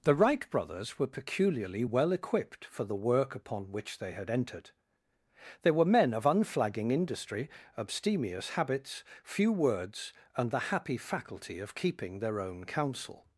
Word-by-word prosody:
The 145 Hz, -2 st, +7 dB
Wright 250 Hz, -, +5 dB
brothers -, -, -3 dB
were -, -, +2 dB
peculiarly 120 Hz, -, 0 dB
well 125 Hz, +8 st, +3 dB
equipped 180 Hz, -, -2 dB
for -, -, -6 dB
the 105 Hz, -, -4 dB
work 120 Hz, +6 st, +2 dB
upon 100 Hz, -5 st, -8 dB
which 105 Hz, 0 st, -6 dB
they -, -, -7 dB
had -, -, -9 dB
entered. 125 Hz, +2 st, -3 dB, 0.9 s
They 170 Hz, -, +8 dB
were 165 Hz, +1 st, +6 dB
men 210 Hz, -, +6 dB
of 110 Hz, +3 st, -3 dB
unflagging 120 Hz, -, +3 dB
industry, 175 Hz, +8 st, -1 dB, 0.3 s
abstemious 100 Hz, -, -2 dB
habits, 135 Hz, +1 st, -2 dB, 0.2 s
few 210 Hz, +3 st, +3 dB
words 110 Hz, -, 0 dB, 0.2 s
and 120 Hz, -3 st, +1 dB
the -, -, 0 dB
happy -, -, 0 dB
faculty -, -, -7 dB
of 100 Hz, +1 st, -9 dB
keeping 100 Hz, -, -3 dB
their 110 Hz, -1 st, -2 dB
own 90 Hz, -2 st, -7 dB
counsel. 135 Hz, +5 st, -4 dB
125 Hz, 150 wpm, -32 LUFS, 105-170 Hz, 0.9 s, They